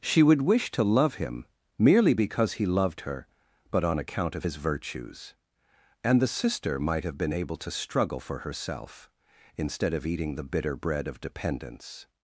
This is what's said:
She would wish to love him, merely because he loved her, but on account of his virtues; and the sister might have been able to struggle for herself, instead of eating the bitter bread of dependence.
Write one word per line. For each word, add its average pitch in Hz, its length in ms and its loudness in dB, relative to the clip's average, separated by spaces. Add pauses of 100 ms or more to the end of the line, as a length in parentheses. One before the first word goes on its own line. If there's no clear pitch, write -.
She - 220 4
would 147 180 8
wish 202 300 2
to - 120 0
love 123 320 4
him, 62 300 -6 (340)
merely 170 340 8
because 110 420 2
he 104 120 0
loved 92 360 0
her, 67 260 -8 (420)
but 90 140 0
on 82 140 0
account 85 380 -4
of 78 80 -6
his 80 140 -4
virtues; 71 800 -6 (720)
and 123 180 4
the 127 60 2
sister - 520 -2
might 78 240 0
have 78 140 -6
been 78 160 -2
able 82 240 -4
to - 140 -10
struggle 76 480 -4
for 67 200 -8
herself, - 720 -10 (460)
instead 80 380 -2
of 71 120 -4
eating 80 300 -2
the 71 80 -6
bitter 69 320 -2
bread 73 320 -4
of 67 120 -10
dependence. - 880 -8 (200)